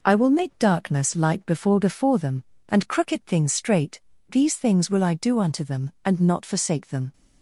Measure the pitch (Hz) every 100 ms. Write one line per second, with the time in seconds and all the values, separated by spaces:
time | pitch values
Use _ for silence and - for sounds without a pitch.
0 | - 208 262 294 359 _ 214 165 - 143
1 | 139 175 160 185 - 165 202 202 196 -
2 | 269 240 143 131 - - _ 208 - -
3 | 339 320 - 170 147 - - 190 139 -
4 | _ - _ 254 302 - 247 185 175 196
5 | 185 165 240 240 180 143 143 135 139 _
6 | 196 180 175 175 - 190 - 147 - 135
7 | 131 _ _ _